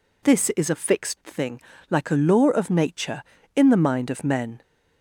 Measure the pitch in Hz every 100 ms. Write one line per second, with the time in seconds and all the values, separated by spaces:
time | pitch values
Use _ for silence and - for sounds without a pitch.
0 | _ _ - 240 - - 156 156 - -
1 | - - - - 127 120 - - _ 160
2 | - 147 151 208 285 - 190 170 156 -
3 | - 131 - _ _ - 277 220 151 127
4 | 123 131 143 135 117 117 _ _ _ _